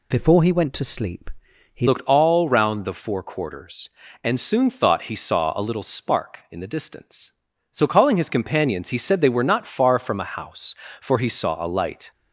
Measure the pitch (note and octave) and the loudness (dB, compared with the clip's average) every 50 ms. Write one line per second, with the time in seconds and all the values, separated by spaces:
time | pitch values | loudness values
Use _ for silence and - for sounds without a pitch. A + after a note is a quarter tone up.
0 | _ _ C3 A#2+ - D#3 E3 F3+ D#3+ F3+ F3 F3 E3 C3+ - - C3+ - - - | _ _ -2 0 4 6 6 6 6 4 2 2 0 -2 -2 -4 -2 -2 -2 -2
1 | A2+ F#2 F2 - - - - - _ _ _ _ _ _ _ - A#2+ B2+ B2+ - | -4 -6 -6 -8 -10 -10 -10 -10 _ _ _ _ _ _ _ 0 2 2 2 2
2 | - - C#3 C#3+ D#3 E3 E3+ F3 F3 D3 B2 A2+ G#2+ G#2+ G#2+ G#2 F#2+ G2+ F#2 - | 2 2 4 4 4 4 4 2 2 4 4 4 4 2 0 -2 -6 -6 -8 -8
3 | - - G2+ F#2+ F2+ - - - F2 D2+ D2 C2+ - - - - - - _ _ | -6 -6 -6 -6 -6 -8 -8 -8 -8 -8 -8 -14 -16 -14 -14 -14 -14 -14 _ _
4 | - - - _ - A#2 B2 B2 - - G#3+ A#3 C4 B3+ - - B2 G2 E2 - | -20 -20 -20 _ -2 -2 -2 -2 0 0 2 2 2 2 2 2 2 2 2 0
5 | - - A2 - - - G#2 E2+ D#2+ D#2 - - G2+ A2 A2+ G#2+ F#2+ - - - | -2 -8 -8 -6 -2 0 0 0 0 0 -2 -4 -4 -4 -4 -6 -8 -8 -10 -10
6 | _ - D3+ F#2 - - - - _ _ - E2+ F2+ G#2+ D3 D#3+ - - - - | _ -2 -2 -2 -2 -6 -20 -20 _ _ -12 -12 -10 -8 -8 -8 -8 -10 -14 -18
7 | - _ - - - - _ _ _ _ _ _ _ _ - - D3+ C#3 - F#3 | -18 _ -18 -18 -18 -20 _ _ _ _ _ _ _ _ 0 0 0 4 6 6
8 | B3 D4 A#3 F3 D#3 - - B2+ A2+ - - D3+ D3+ C3+ G2+ F2+ F#2 - B2+ A#2+ | 6 6 4 2 0 0 0 -2 -2 0 0 0 2 0 0 -2 -4 -4 -4 -4
9 | - - G3 F#3 D3+ C3+ A#2 B2 A#2+ D#3 G3+ A#3 - - - - C3 B2+ B2+ A#2+ | 0 0 2 4 4 2 4 2 2 2 0 -2 -2 -10 -2 2 4 4 4 2
10 | - - A2 G2 F2+ - - - D#2+ - - - - - - - - - - - | 0 -4 -6 -6 -6 -8 -10 -12 -12 -14 -14 -12 -12 -12 -12 -14 -18 -20 -20 -18
11 | - - C3+ A2+ B2+ A#2 - - - F2 D#2+ D#2+ E2 E2+ F2 F#2+ F2 D#2 - _ | -2 -2 -2 0 0 -2 -4 -2 -2 -2 -2 -2 -4 -4 -2 -2 -4 -4 -6 _
12 | - - _ _ _ _ | -20 -20 _ _ _ _